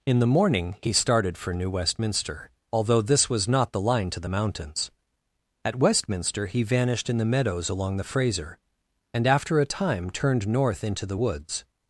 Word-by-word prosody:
In 130 -3 +3
the 120 -1 +4
morning 120 - +3
he 115 - -2
started 100 -5 +3
for 95 - -6
New 90 +1 -3
Westminster, 95 +3 -2 0.2
although 115 0 +3
this 145 +7 +5
was 110 -6 0
not 130 -1 +2
the 100 - -3
line 115 -4 +1
to 90 - -5
the 90 +1 -8
mountains. 90 -6 -3 0.7
At 125 +5 -3
Westminster 105 - +2
he 120 +5 -1
vanished 125 +1 0
in 120 - 0
the 110 - 0
meadows 110 -9 0
along 95 0 -3
the 100 - -4
Fraser, 125 -9 -2 0.5
and 120 +1 0
after 145 +3 +3
a 145 - +4
time 110 - -2
turned 125 -3 0
north 120 -1 0
into 105 0 -4
the 100 -1 -5
woods. 95 -9 -3
110 Hz, 180 wpm, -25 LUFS, 95-125 Hz, 0.7 s, this